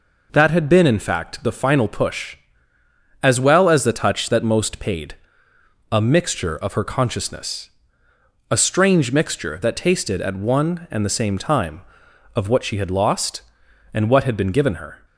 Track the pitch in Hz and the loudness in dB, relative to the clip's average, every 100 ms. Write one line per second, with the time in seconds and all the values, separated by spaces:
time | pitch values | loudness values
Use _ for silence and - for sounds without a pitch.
0 | _ _ _ 143 156 170 147 180 165 107 | _ _ _ 2 4 2 4 6 6 2
1 | - 87 82 - 117 - 131 143 107 - | 0 -4 -4 -6 -6 -2 0 2 0 0
2 | 120 - - - _ _ _ _ _ _ | -2 -2 -12 -16 _ _ _ _ _ _
3 | _ _ 135 123 131 160 190 156 117 - | _ _ 2 4 4 6 6 4 2 0
4 | 104 98 - 117 113 110 107 - - 87 | -2 -2 0 0 2 0 0 -6 -6 -6
5 | 73 - _ _ _ _ _ _ _ 110 | -8 -16 _ _ _ _ _ _ _ 0
6 | 110 170 175 - 85 76 101 - 101 - | 4 2 2 -6 -6 -4 -4 -4 -4 -2
7 | 123 101 - - - - - _ _ _ | -2 -4 -8 -10 -12 -12 -14 _ _ _
8 | _ _ _ _ _ 113 - - 196 180 | _ _ _ _ _ 0 0 2 4 4
9 | 120 139 - - 82 80 117 - 180 180 | 4 0 0 -6 -8 -4 -4 0 -2 0
10 | - 92 92 95 107 131 156 175 170 110 | -2 -4 -4 -4 -2 0 0 -4 -6 -4
11 | 101 - 107 95 - 143 82 78 - _ | -4 -2 -2 -2 -2 -2 -2 -8 -20 _
12 | _ _ _ - 98 123 - 101 92 95 | _ _ _ -6 0 0 0 -6 -4 0
13 | 107 190 - - _ _ _ _ _ 110 | 0 0 -6 -10 _ _ _ _ _ -4
14 | 110 135 131 104 95 107 139 80 76 - | 2 2 2 -2 -2 0 0 -4 -12 -18
15 | _ | _